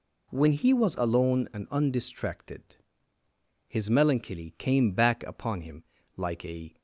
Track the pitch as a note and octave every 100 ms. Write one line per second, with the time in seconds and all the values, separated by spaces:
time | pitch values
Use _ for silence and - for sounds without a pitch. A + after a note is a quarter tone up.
0 | _ _ _ B2+ D3+ D3 B3 B3+ G#3+ -
1 | A#2+ B2 C3 B2+ A#2+ G#2 - C#3+ D3 B2+
2 | - - G2 - - C#2+ _ - _ _
3 | _ _ _ _ _ _ _ A2+ G#2 B2
4 | D3+ B2+ - F2 E2 _ - C3+ A#2 F#2
5 | A#2+ A#2 - - A#2 A2 D#2+ D2+ _ _
6 | _ - F2 E2+ F2 E2 D#2+ _